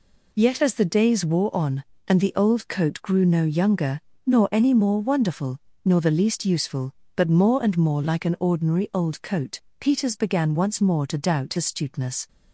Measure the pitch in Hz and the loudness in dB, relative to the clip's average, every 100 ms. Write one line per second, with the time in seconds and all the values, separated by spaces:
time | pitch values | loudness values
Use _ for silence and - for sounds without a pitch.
0 | _ _ _ - 233 262 285 - 180 208 | _ _ _ 0 0 2 -2 0 0 2
1 | 226 226 165 170 202 147 147 135 - - | 2 2 0 0 0 0 -2 -2 -8 -20
2 | - 190 190 - 208 233 - - 156 - | 0 2 2 2 2 0 -4 -2 -2 -2
3 | - 190 180 170 160 151 202 202 143 143 | -2 2 2 2 0 0 0 0 -2 -4
4 | - - - 247 202 220 254 240 202 208 | -10 -8 0 2 2 2 4 4 2 0
5 | 214 285 208 - 135 131 - _ 185 175 | 0 0 0 -2 -6 -6 -14 _ 0 2
6 | 160 156 214 - 196 165 - 139 131 - | 2 2 0 -2 -2 -2 -2 -6 -6 -10
7 | - - 170 165 202 262 233 170 160 147 | -12 -2 2 4 4 2 0 0 0 0
8 | 151 165 175 170 180 170 160 170 208 190 | -2 -2 -2 -2 -2 0 0 0 -2 -2
9 | 165 156 - 190 131 - - _ 277 285 | -4 -6 -6 -6 -6 -12 -20 _ -2 -2
10 | 262 - 208 180 156 156 202 - 196 165 | -4 -4 -2 0 0 0 -2 0 0 0
11 | 139 151 180 151 131 175 - - 143 - | -2 -4 -2 -2 -2 -6 -6 -6 -8 -6
12 | 127 - - _ _ | -6 -8 -12 _ _